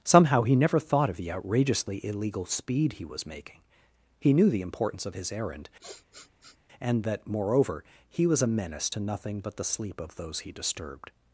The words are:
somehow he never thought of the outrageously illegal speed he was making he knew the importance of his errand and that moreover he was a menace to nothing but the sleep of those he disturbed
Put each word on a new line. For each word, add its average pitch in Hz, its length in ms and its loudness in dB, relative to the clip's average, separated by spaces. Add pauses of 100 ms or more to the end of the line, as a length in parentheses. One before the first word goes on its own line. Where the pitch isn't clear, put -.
somehow 143 400 8
he 127 120 6
never 151 240 4
thought 143 300 2
of 85 80 -6
the 82 140 -6
outrageously 101 720 0
illegal 104 400 -4
speed 139 480 -2
he - 120 -10
was - 200 -10
making - 340 -14 (600)
he 139 120 6
knew 185 160 6
the 104 140 2
importance 98 440 -4
of 92 100 -8
his 95 180 -8
errand 82 360 -8 (1120)
and 120 240 0
that 107 220 -4
moreover 104 580 0 (240)
he 170 180 0
was 160 160 2
a 120 60 2
menace 95 420 -4
to - 100 -6
nothing 104 400 -6
but 101 180 -10
the 101 60 -6
sleep 101 360 -6
of 80 160 -10
those 80 240 -10
he - 120 -12
disturbed - 600 -10 (240)